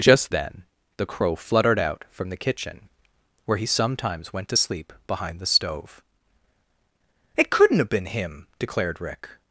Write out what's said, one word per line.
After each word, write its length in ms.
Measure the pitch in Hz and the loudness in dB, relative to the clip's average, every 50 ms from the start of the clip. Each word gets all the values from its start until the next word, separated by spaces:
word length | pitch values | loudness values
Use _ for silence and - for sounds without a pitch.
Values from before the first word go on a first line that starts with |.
Just 300 | - 139 131 - - - | 8 8 6 6 6 -2
then 320 | - 78 73 - - 92 - _ _ _ _ _ _ | -2 -2 -2 -4 -10 -14 -20 _ _ _ _ _ _
the 80 | - 101 | -6 -6
crow 300 | - - - 104 87 80 | -6 -2 -2 0 0 0
fluttered 420 | - - - 113 113 110 117 113 | -2 -2 2 2 4 6 6 4
out 280 | 101 85 78 80 - - _ | 4 0 -2 -4 -6 -14 _
from 200 | _ - 95 92 | _ -10 -8 -8
the 140 | 92 - - | -8 -6 -4
kitchen, 460 | 135 127 - - 85 85 - - - _ _ _ _ _ _ _ _ _ _ _ | -4 -4 -4 -8 -12 -12 -16 -20 -20 _ _ _ _ _ _ _ _ _ _ _
where 140 | - 110 98 | -2 -2 0
he 80 | 110 | 0
sometimes 680 | 110 - - 113 120 131 - - 107 87 80 80 - - | -2 0 0 0 0 -2 -2 -4 -6 -6 -6 -10 -8 -8
went 160 | 95 92 - | -8 -6 -2
to 80 | 101 | 0
sleep 380 | - - - 98 80 78 - - - _ - | 0 0 0 -4 -6 -6 -14 -20 -20 _ -6
behind 320 | 101 - - - 82 85 | -4 -4 -4 -8 -8 -8
the 120 | 92 95 | -4 -4
stove. 500 | - - - 87 78 76 - - - - _ _ _ _ _ _ _ _ _ _ _ _ _ _ _ _ _ _ _ _ _ _ _ _ _ _ _ | -4 -4 -4 -6 -6 -8 -10 -14 -20 -20 _ _ _ _ _ _ _ _ _ _ _ _ _ _ _ _ _ _ _ _ _ _ _ _ _ _ _
"It 140 | - 320 - | 0 2 2
couldn't 300 | - - 403 427 277 175 | 6 6 6 6 6 2
have 100 | 120 - | 2 2
been 160 | - 101 92 | 0 -2 -2
him," 420 | 90 - 117 92 85 71 71 - _ _ _ | -4 -4 -4 -4 -6 -8 -14 -20 _ _ _
declared 420 | - 120 - 117 92 87 85 - | -6 -4 -2 -2 -2 -2 -2 -6
Rick. 300 | 87 78 - _ - - - _ _ _ | -8 -10 -10 _ -16 -20 -20 _ _ _